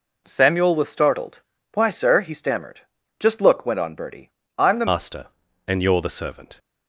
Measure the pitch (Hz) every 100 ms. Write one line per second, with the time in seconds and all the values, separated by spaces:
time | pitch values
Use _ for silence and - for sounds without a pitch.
0 | _ _ - - 135 170 180 156 143 -
1 | 147 - - - _ _ _ - 220 -
2 | 123 165 160 151 143 110 78 - _ _
3 | _ _ 220 220 190 - 120 101 82 80
4 | 80 69 - _ _ - 151 226 233 87
5 | - 73 - _ _ _ - 95 92 90
6 | 82 - 76 - - - _ _